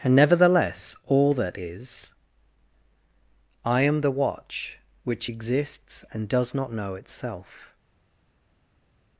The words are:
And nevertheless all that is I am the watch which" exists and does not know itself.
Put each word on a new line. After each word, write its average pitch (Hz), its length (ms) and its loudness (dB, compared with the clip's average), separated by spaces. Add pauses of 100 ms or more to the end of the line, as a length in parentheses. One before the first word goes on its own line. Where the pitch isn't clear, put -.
And 131 120 4
nevertheless 165 800 4 (120)
all 143 260 4
that 101 280 -2
is 92 560 -12 (1500)
I 123 180 2
am 151 180 2
the 143 100 0
watch - 680 -6 (260)
which" 120 260 -4
exists 117 840 -6
and 110 140 -4
does 127 260 0
not 135 200 -4
know 101 220 -6
itself. - 800 -12 (1500)